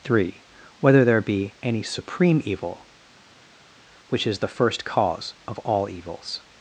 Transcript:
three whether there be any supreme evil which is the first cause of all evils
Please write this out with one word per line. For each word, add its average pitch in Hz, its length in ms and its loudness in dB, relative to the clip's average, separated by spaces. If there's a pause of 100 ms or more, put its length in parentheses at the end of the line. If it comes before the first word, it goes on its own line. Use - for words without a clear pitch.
three 101 400 0 (360)
whether 135 260 6
there 113 160 4
be 98 400 -2
any 113 220 -4
supreme 160 600 0
evil 90 440 -8 (1200)
which 123 180 -2
is 101 120 -2
the 107 80 -2
first - 380 -2
cause 90 480 -2 (140)
of 113 120 -8
all 101 300 0
evils 87 540 -12 (180)